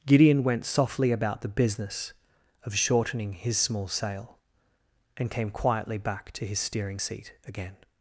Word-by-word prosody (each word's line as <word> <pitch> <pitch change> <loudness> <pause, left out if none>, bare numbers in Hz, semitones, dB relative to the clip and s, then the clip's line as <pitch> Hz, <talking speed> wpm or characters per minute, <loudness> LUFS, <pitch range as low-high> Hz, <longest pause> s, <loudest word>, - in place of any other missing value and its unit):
Gideon 140 0 +8
went 120 -3 0
softly 135 -2 +2
about 110 -3 -1
the - - -5
business 100 -3 -2 0.5
of 115 - -8
shortening 115 -1 +2
his 110 +5 -2
small 105 -5 +1
sail, 100 +2 -5 0.8
and 125 -2 -3
came 110 -1 -4
quietly 110 -1 -1
back 100 -2 -6
to - - -7
his 105 -1 -2
steering 100 -1 -3
seat 100 - -6
again. 95 0 -10
110 Hz, 150 wpm, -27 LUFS, 100-120 Hz, 0.8 s, Gideon